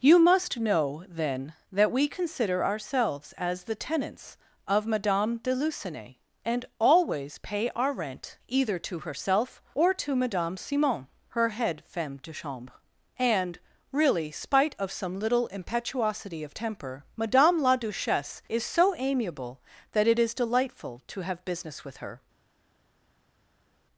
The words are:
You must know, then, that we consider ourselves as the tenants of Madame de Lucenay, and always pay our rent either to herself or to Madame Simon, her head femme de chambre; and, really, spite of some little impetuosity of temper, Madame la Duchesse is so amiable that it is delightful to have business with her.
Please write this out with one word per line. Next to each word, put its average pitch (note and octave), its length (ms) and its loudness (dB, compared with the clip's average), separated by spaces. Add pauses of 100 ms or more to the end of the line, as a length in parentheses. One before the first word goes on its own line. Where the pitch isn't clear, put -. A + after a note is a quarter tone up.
You D4+ 140 10
must F4 400 6
know, E3+ 500 0
then, D3+ 460 -2 (180)
that F#3+ 200 4
we C4+ 160 2
consider G#3+ 580 -2
ourselves G3+ 720 -2
as F3+ 280 -4
the A3+ 100 -4
tenants G#3+ 600 -6 (320)
of G#3 200 0
Madame G#3+ 500 0
de B3 160 -2
Lucenay, F3+ 640 -4 (260)
and A#3 220 -2 (140)
always A3+ 580 2
pay G#3 380 -4
our C#4 180 -2
rent D3+ 540 -10
either A3 320 0
to D#3+ 220 -6
herself G3 600 -2 (140)
or F4 180 4
to D4 220 -2
Madame F#3+ 420 0
Simon, C#4 480 0 (240)
her A#3 200 0
head G3+ 360 -2
femme D3 320 -6
de D#3 160 -12
chambre; C3 400 -10 (460)
and, G#3 400 0 (320)
really, G#3+ 400 2
spite - 480 0
of F#3+ 120 -4
some F#3 280 -6
little A#3 300 0
impetuosity G#3 920 -4
of D3 120 -12
temper, D3+ 500 -8 (140)
Madame C4+ 420 4
la C4 160 4
Duchesse G#3 720 -2
is A3+ 160 -2
so F4+ 320 4
amiable G3 640 -4 (320)
that G#3+ 160 4
it A3+ 100 6
is A#3 160 2
delightful A#3 720 -2
to - 120 -8
have F3 240 -6
business D#3+ 400 -6
with C3+ 140 -12
her. A2+ 240 -10 (1800)